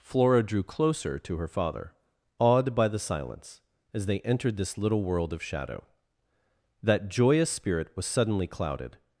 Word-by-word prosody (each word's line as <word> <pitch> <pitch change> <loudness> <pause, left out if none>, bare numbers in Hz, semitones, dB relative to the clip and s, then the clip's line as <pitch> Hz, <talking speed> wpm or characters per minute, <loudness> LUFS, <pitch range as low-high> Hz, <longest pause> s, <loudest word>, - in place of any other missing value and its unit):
Flora 125 -2 +4
drew 105 -2 -2
closer 155 +10 -1
to 85 - -7
her 80 0 -5
father, - - -5 0.4
awed 120 +2 +5
by 115 -2 +4
the 105 0 -4
silence, 70 -10 -7 0.3
as 105 -3 -4
they 100 -2 0
entered 120 -2 0
this 95 -2 -4
little 105 0 +1
world 85 -3 -2
of 85 - -7
shadow. - - -7 1.0
That 105 -1 +3
joyous 135 - +4
spirit 80 - -3
was 95 - -5
suddenly 110 -7 +1
clouded. 65 -5 -7
105 Hz, 155 wpm, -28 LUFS, 90-120 Hz, 1.0 s, awed